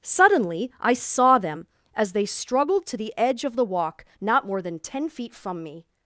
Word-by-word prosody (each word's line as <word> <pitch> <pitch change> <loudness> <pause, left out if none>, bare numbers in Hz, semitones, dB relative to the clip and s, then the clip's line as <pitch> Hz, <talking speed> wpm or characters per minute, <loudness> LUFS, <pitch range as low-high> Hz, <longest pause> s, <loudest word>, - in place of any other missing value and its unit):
Suddenly 255 - +4
I 240 - +3
saw 255 +1 +5
them, 165 -5 -7 0.3
as 215 -4 -1
they 205 -1 +1
struggled 290 - 0
to 245 - -6
the 220 -1 -8
edge 240 +3 +1
of 275 -5 -4
the 255 -1 +2
walk, 175 -6 -4
not 220 +5 +2
more 195 -1 -3
than 175 -3 -9
ten 275 - -6
feet 245 -7 -11
from 180 -4 -9
me. 165 +1 -15
225 Hz, 200 wpm, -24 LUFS, 180-260 Hz, 0.3 s, saw